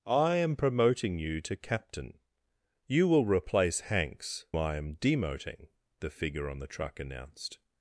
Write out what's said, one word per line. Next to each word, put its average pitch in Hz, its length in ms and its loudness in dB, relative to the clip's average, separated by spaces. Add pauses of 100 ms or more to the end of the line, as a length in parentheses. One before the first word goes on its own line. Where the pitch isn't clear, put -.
"I 151 320 4
am 165 180 2
promoting 120 640 2
you 78 220 -2
to - 140 -6
captain. - 640 -8 (680)
You 160 200 4
will 156 180 6
replace 95 560 2
Hanks, - 640 -4 (100)
I 78 200 0
am 76 200 -6
demoting," 104 720 -2 (320)
the 78 100 -6
figure 73 400 -6
on 69 100 -10
the 69 80 -10
truck - 320 -8
announced. 67 600 -12 (200)